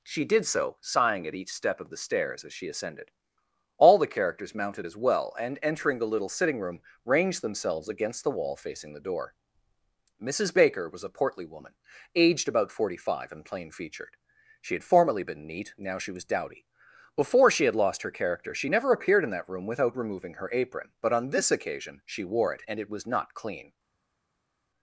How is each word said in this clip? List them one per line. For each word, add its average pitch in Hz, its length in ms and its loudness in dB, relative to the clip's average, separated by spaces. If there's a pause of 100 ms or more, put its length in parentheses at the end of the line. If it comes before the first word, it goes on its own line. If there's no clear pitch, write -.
She 151 220 -4
did 196 200 2
so, - 360 -2
sighing 107 460 2
at 76 80 -8
each 92 180 -10
step - 260 -2
of 87 100 -12
the 80 80 -12
stairs 69 460 -2
as 73 100 -16
she - 140 -10
ascended. 78 440 -10 (640)
All 180 220 10
the 151 80 2
characters 90 480 -4
mounted 101 320 -6
as 85 120 -10
well, 101 420 0
and 127 240 -8
entering 151 360 -2
the 113 100 0
little 107 200 0
sitting 147 320 0
room, 87 200 -6 (240)
ranged 165 380 2
themselves 92 460 -4
against 107 360 -4
the 147 60 2
wall 73 260 -4
facing 76 380 -10
the 73 60 -14
door. 76 340 -6 (840)
Missus 147 340 -4
Baker 127 360 4
was 87 160 -12
a 95 60 -8
portly 113 340 -2
woman, 78 300 -16 (400)
aged 170 340 4
about 113 240 2
forty 95 240 -2
five, 69 360 -6
and 78 120 -16
plain 87 260 -10
featured. - 460 -12 (460)
She - 120 -6
had 82 100 -6
formerly 147 400 4
been 76 220 -12
neat, 82 300 -10
now 95 220 -8
she 98 140 -8
was 90 120 -12
dowdy. - 420 -4 (500)
Before 247 340 6
she - 160 2
had 104 100 2
lost 101 260 2
her 101 80 -6
character 107 440 -2
she 135 160 -4
never 240 240 2
appeared 196 320 4
in 123 60 -4
that 87 180 -6
room 92 180 -8
without 120 300 0
removing 98 380 -6
her 95 180 -8
apron, 123 400 -4 (100)
but 113 100 2
on 120 180 0
this 254 200 0
occasion 71 560 -4
she - 180 -8
wore 95 300 0
it, - 140 -12
and 107 120 -6
it 104 100 -8
was 104 160 -10
not 117 280 -4
clean. 73 400 -12 (1080)